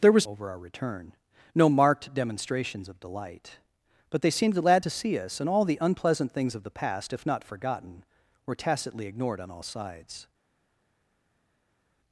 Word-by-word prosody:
There 210 Hz, -1 st, +11 dB
was 215 Hz, -3 st, +6 dB
over 105 Hz, 0 st, -9 dB
our 90 Hz, -2 st, -10 dB
return, 90 Hz, 0 st, -9 dB, 0.4 s
no 165 Hz, -1 st, +9 dB
marked 140 Hz, -1 st, +5 dB
demonstrations 115 Hz, -4 st, -3 dB
of 95 Hz, -1 st, -18 dB
delight; 100 Hz, +3 st, -12 dB, 0.5 s
but 155 Hz, -, -1 dB
they 170 Hz, -, +5 dB
seemed 215 Hz, +8 st, +3 dB
glad 180 Hz, +1 st, +6 dB
to 170 Hz, -, -3 dB
see 215 Hz, +5 st, -1 dB
us, 95 Hz, -, -7 dB
and 145 Hz, -, -1 dB
all 205 Hz, +4 st, +4 dB
the 155 Hz, -6 st, 0 dB
unpleasant 165 Hz, -6 st, +1 dB
things 130 Hz, -3 st, -1 dB
of 110 Hz, -, -9 dB
the -, -, -12 dB
past, -, -, -5 dB
if -, -, -9 dB
not -, -, -1 dB
forgotten, 95 Hz, -8 st, -7 dB, 0.4 s
were -, -, -3 dB
tacitly 110 Hz, -2 st, -3 dB
ignored 110 Hz, 0 st, -4 dB
on 90 Hz, 0 st, -12 dB
all 85 Hz, -1 st, -15 dB
sides. 90 Hz, -4 st, -10 dB
125 Hz, 170 wpm, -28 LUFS, 95-160 Hz, 0.5 s, There